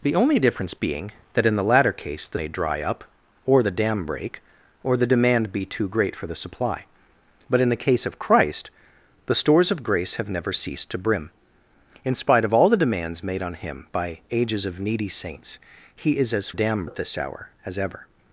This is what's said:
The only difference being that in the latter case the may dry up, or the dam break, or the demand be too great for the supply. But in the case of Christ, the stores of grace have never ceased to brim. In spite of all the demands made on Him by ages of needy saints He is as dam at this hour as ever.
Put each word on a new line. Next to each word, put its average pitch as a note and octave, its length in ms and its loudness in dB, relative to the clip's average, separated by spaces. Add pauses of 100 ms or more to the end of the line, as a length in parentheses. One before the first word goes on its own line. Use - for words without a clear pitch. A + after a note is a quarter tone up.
The D3 120 0
only B3+ 240 4
difference A2+ 340 0
being E2+ 380 -4 (220)
that A#2+ 120 2
in A2 100 4
the G2+ 80 2
latter A#2+ 300 6
case - 340 -8
the - 120 -6
may E2 120 -4
dry D#2 360 -2
up, F#2 220 -4 (400)
or C3 180 6
the G#2 80 2
dam G#2+ 340 -2
break, D2 360 -8 (420)
or C3 140 2
the A#2+ 100 2
demand A#2+ 440 2
be F#2+ 140 -4
too G2 240 -4
great G2+ 260 0
for - 140 -10
the E2 80 -6
supply. - 480 -6 (680)
But B2+ 100 4
in B2 80 4
the A#2 140 0
case B2+ 240 2
of - 120 -6
Christ, - 520 2 (560)
the A#2+ 80 2
stores E3+ 380 4
of D3 100 -4
grace F#2 320 -2
have G2+ 140 -6
never F2 240 -4
ceased - 380 -4
to - 80 -4
brim. F#2+ 320 -2 (760)
In B2 100 -2
spite A#2 300 4
of G#2+ 100 0
all C#3+ 140 6
the A3+ 80 4
demands F#2 480 -2
made F#2 180 -4
on F2 120 -6
Him D2+ 360 -10
by F2 280 -4 (120)
ages A2 360 0
of F2 120 -8
needy G#2+ 300 -2
saints - 480 -8 (380)
He D3 240 0
is A#2 140 0
as G2+ 180 -4
dam A2 340 0
at D2+ 100 -10
this - 240 -4
hour - 320 -8 (160)
as F#2 100 -8
ever. F#2+ 300 -6 (260)